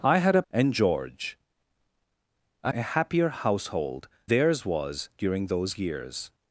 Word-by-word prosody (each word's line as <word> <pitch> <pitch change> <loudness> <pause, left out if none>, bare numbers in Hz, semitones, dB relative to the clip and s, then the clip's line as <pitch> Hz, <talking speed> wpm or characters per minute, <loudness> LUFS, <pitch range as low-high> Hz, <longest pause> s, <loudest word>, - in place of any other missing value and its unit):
I - - +7
had 190 +1 +5
a 185 - +8
and 130 +4 +3
George. 65 - 0 1.2
I - - -1
a 120 - -3
happier 165 +5 +2
household 100 - -3 0.2
theirs 135 +3 +4
was 75 -4 -3
during 95 -1 -1
those 95 +1 -2
years. 70 -9 -6
100 Hz, 130 wpm, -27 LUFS, 90-150 Hz, 1.2 s, a